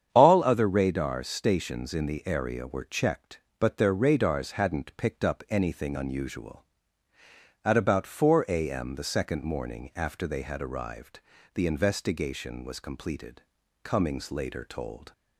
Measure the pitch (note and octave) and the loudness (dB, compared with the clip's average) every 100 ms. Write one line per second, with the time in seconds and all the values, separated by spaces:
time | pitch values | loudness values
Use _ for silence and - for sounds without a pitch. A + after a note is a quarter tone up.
0 | _ A#2 D3+ F#3 C3 A#2 G#2 G2 F#2+ F2 | _ 8 10 8 4 2 4 4 2 2
1 | C#2+ B1+ B1+ - A#2 F2+ - B1 B1+ E2+ | -2 -4 -8 -2 0 0 -2 -8 -6 -4
2 | D2 D2+ - D2+ B1 B1 B1+ C2 - - | -2 -4 -4 -4 -4 -8 -8 -10 -8 -2
3 | A2+ D2 _ - _ _ A2+ - G#2 F#2+ | -2 -2 _ -20 _ _ -2 4 2 4
4 | C3+ D3+ G2+ C#2+ C2+ - G2 D#2 - - | 2 4 2 0 -4 -2 0 0 -4 -4
5 | A2+ _ F2+ - - G#2+ F2+ - D2 C#2 | -4 _ -2 -2 -2 0 0 -2 -6 -4
6 | C2+ C2+ C2 C2 G#1+ - _ _ _ _ | -4 -4 -6 -10 -14 -18 _ _ _ _
7 | _ _ - - - _ G#2+ A2 G2 G2 | _ _ -20 -20 -20 _ 2 2 4 2
8 | - - D3+ D#3+ - E2+ D2+ C2+ B1 C#2 | 0 2 4 6 4 0 0 -4 -6 -6
9 | - G#2+ - D#2 D2 D2 A#1+ A#1 B1+ - | -2 -2 -2 -4 -2 -4 -6 -10 -10 -6
10 | D#2 - E2+ C#2+ C2 C#2+ C2+ C2 A#1 A#1 | -6 -4 -4 -4 -6 -6 -6 -6 -8 -10
11 | A#1+ - _ - - - E2+ D2+ G2+ - | -16 -20 _ -20 -10 -2 0 2 0 0
12 | - E2+ C#2+ C2+ - B1 B1+ B1+ - C2+ | -4 -2 -4 -6 -10 -10 -10 -10 -10 -8
13 | F2+ C#2+ B1 B1 _ _ _ _ - A2 | -6 -8 -10 -18 _ _ _ _ -2 0
14 | E2 C2+ - C#2+ B1+ - A#1+ - A1+ A1 | 0 -2 -6 -6 -6 -8 -10 -10 -10 -12
15 | - _ _ | -18 _ _